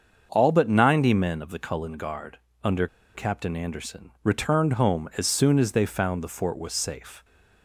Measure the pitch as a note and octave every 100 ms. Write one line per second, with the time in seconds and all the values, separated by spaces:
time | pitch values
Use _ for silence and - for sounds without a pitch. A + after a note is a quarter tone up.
0 | _ _ _ - C3+ E3 A2+ G#2+ B2+ D#3
1 | C3 G#2 F2 D#2+ D2+ E2+ - E2 E2 D#2
2 | D#2 D2+ D#2 - _ _ G#2+ F#2 F2+ _
3 | _ - G#2+ G2+ F2+ E2+ E2+ D#2 - -
4 | F2 _ A2 G#2 - D#3 D#3+ A#2+ A#2 E2+
5 | D#2 - F#2 - C#3 C#3+ A2+ A2 G2+ -
6 | F#2 F2+ E2 - F2+ C2+ E2 - - C#2
7 | - - _ _ _ _